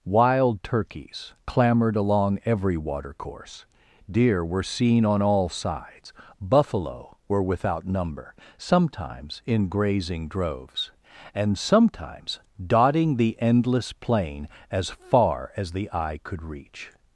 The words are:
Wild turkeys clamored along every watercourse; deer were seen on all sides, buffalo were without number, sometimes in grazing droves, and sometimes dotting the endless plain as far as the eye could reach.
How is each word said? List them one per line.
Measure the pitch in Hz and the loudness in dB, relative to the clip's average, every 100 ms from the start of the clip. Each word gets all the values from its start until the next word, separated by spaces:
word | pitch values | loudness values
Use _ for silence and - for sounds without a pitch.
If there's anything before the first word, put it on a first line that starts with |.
Wild | - 104 120 131 131 107 | 2 4 4 4 2 0
turkeys | - 117 - 76 - - - _ | -4 -4 -4 -12 -16 -18 -18 _
clamored | - - 120 117 113 | -4 2 4 4 2
along | 107 101 104 101 101 | 0 2 2 2 -2
every | - 110 95 | -2 0 0
watercourse; | 85 76 71 71 - - - - - - _ _ _ - | -2 -4 -6 -10 -12 -14 -14 -18 -20 -20 _ _ _ -4
deer | 98 123 92 | 2 2 2
were | 82 92 | 0 -2
seen | 92 - 120 117 | -4 0 4 4
on | 110 101 | 4 4
all | 101 101 90 | 4 2 0
sides, | - 98 76 - - - - - - | -4 -6 -6 -12 -20 -20 -20 -20 -14
buffalo | 92 131 147 104 76 62 - _ _ | 2 2 2 -4 -4 -10 -18 _ _
were | 101 | -2
without | 92 92 101 82 | 0 -2 -2 -4
number, | 90 95 85 69 - _ - _ | -4 -2 -2 -8 -14 _ -20 _
sometimes | - 180 170 - 78 - 73 - | 0 2 2 -4 -12 -12 -14 -14
in | - 113 95 | -2 0 0
grazing | 101 104 98 85 82 78 | 0 0 0 -2 -6 -6
droves, | 95 87 65 65 - - _ _ - - | -4 -4 -4 -10 -10 -10 _ _ -20 -12
and | 104 104 101 | -4 -2 -2
sometimes | - 214 233 - 82 - - - _ - | 4 4 4 2 -14 -14 -12 -14 _ -16
dotting | 90 113 127 156 165 123 | 0 4 4 4 0 2
the | 113 - | 0 2
endless | 117 120 123 123 - | 4 4 4 -2 -4
plain | - - 113 80 71 73 - - | -10 -2 0 -2 -8 -14 -16 -6
as | 95 90 | -4 -4
far | - - 131 98 65 65 | -10 2 4 4 0 -6
as | - 92 | -8 -6
the | 90 104 | -6 -6
eye | 87 80 78 | -4 -6 -6
could | - 80 | -10 -12
reach. | 78 73 67 - - _ _ | -10 -14 -16 -20 -20 _ _